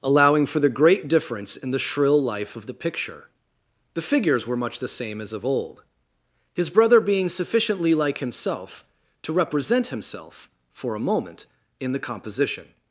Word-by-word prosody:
Allowing 145 +1 +5
for 155 - -2
the 145 -1 +4
great 155 - +4
difference 120 -10 0
in 130 - -8
the 135 - -1
shrill 145 +2 +3
life 105 -6 -5
of - - -13
the - - -10
picture, - - -6 0.6
the 165 - -4
figures 160 - +1
were 125 0 -2
much 120 -1 -4
the 125 - -5
same 110 -4 -3
as 110 - -7
of 110 +1 -8
old; 135 0 -3 0.7
his 175 -2 -2
brother 225 +4 +7
being 200 -4 0
sufficiently 185 -1 +1
like 150 -3 0
himself 125 -4 -3 0.4
to - - -6
represent 180 - +2
himself, - - -6 0.2
for - - -6
a - - -7
moment, - - -3 0.3
in 130 -1 -4
the 135 - -3
composition. 110 -5 -3
145 Hz, 165 wpm, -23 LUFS, 125-175 Hz, 0.7 s, brother